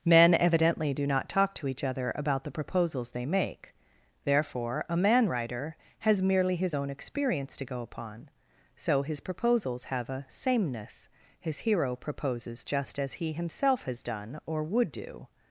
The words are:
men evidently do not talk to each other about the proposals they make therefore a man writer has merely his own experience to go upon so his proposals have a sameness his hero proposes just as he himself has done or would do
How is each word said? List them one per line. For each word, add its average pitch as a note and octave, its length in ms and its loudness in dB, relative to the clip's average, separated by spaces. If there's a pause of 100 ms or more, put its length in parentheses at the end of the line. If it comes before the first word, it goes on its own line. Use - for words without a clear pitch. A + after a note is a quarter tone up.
men E3+ 300 8
evidently D#3+ 600 2
do C#3+ 120 0
not C#3 240 0
talk G3 260 0
to - 120 -6
each C3 160 -4
other B2+ 320 -2
about C#3+ 280 -2
the C#3+ 80 -8
proposals D#3 600 -2
they B2 140 -6
make D3 480 -2 (520)
therefore C#3+ 640 0
a E3+ 80 0
man G#3 320 4
writer B2+ 480 -4 (260)
has G#3 220 2
merely F#3 320 2
his E3+ 200 0
own C#3 160 -2
experience D3+ 680 -2
to C#3 80 -4
go B2 160 -6
upon A#2 480 -10 (460)
so C#3 260 2
his D3 180 -4
proposals F#3 680 0
have B2 240 -4
a C3 200 -6
sameness D#3+ 800 0 (300)
his D#3 200 -2
hero D3+ 360 0
proposes A#2+ 680 -4
just - 360 -2
as C#3 140 -2
he D#3+ 200 -4
himself F3 500 0
has B2 200 -2
done A2 420 -6
or D#3 180 -2
would F#3 280 2
do - 360 -10 (240)